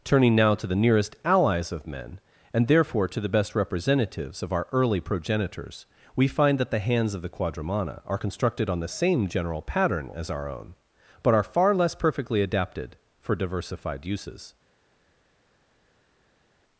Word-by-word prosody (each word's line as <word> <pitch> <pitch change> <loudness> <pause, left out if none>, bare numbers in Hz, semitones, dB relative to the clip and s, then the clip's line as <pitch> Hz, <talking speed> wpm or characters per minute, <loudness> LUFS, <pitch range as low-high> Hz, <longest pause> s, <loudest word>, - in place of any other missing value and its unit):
Turning 125 -5 +5
now 110 -1 +6
to 105 - -8
the 90 - -2
nearest 105 0 +3
allies 155 - +3
of 85 -4 -8
men, - - -11 0.3
and 115 +1 +3
therefore 145 -10 +4
to 115 - -6
the 105 - -3
best 105 +1 +1
representatives 100 - -1
of - - -6
our - - -1
early 125 -7 +2
progenitors, 95 +2 -4 0.3
we 130 +1 +4
find 140 0 +3
that 130 - -2
the 110 - +1
hands 115 0 0
of 95 - -6
the 90 - -7
Quadrumana - - -4
are 100 - -2
constructed 110 +2 -2
on 90 -2 -1
the 85 +1 -5
same 175 - +1
general 85 -3 -3
pattern - - -1
as 80 -1 -7
our 70 0 -5
own, 70 - -12 0.5
but 115 - +5
are 105 - +4
far 190 - +3
less 175 -2 +2
perfectly 130 -9 0
adapted 95 -9 -3 0.2
for - - -2
diversified 90 -5 -6
uses. 100 +1 -8
105 Hz, 160 wpm, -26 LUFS, 90-130 Hz, 0.5 s, now